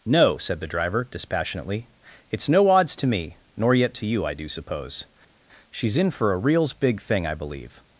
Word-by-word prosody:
"No," - - +5
said - - -1
the - - -8
driver 115 +8 -1
dispassionately. 110 -3 -5 0.4
"It's - - -2
no 195 +5 +6
odds 185 -4 +5
to 135 - -1
me, 95 - -2 0.2
nor 120 +4 +3
yet 125 -1 +2
to 105 - -3
you, 110 -3 -1
I - - -3
do 75 +1 -10
suppose. - - -4 0.6
She's 115 +5 -1
in 190 +1 +3
for 110 - 0
a 90 - -1
reals 150 - +2
big 125 -7 0
thing, 100 -6 -1
I 75 - -2
believe. 75 -5 -12
115 Hz, 195 wpm, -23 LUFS, 90-135 Hz, 0.6 s, no